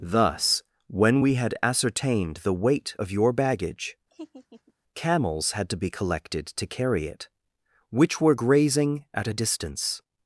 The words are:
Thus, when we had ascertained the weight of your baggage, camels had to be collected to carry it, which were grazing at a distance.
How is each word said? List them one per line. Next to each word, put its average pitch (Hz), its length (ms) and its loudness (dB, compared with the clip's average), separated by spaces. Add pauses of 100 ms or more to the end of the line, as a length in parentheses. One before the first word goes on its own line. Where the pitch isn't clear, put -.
Thus, 90 600 0 (240)
when 110 340 4
we 135 140 2
had 120 280 -2
ascertained 113 760 -2
the 98 160 -2
weight 117 460 -2
of 95 100 -4
your 104 220 2
baggage, 117 680 -4 (1000)
camels 113 560 0
had 101 180 -4
to 107 60 -2
be 92 120 -4
collected 85 600 -4
to - 180 -8
carry 117 400 -2
it, - 220 -14 (640)
which 147 300 2
were 156 140 6
grazing 143 800 2
at 101 160 -4
a 110 60 -4
distance. - 680 -4 (260)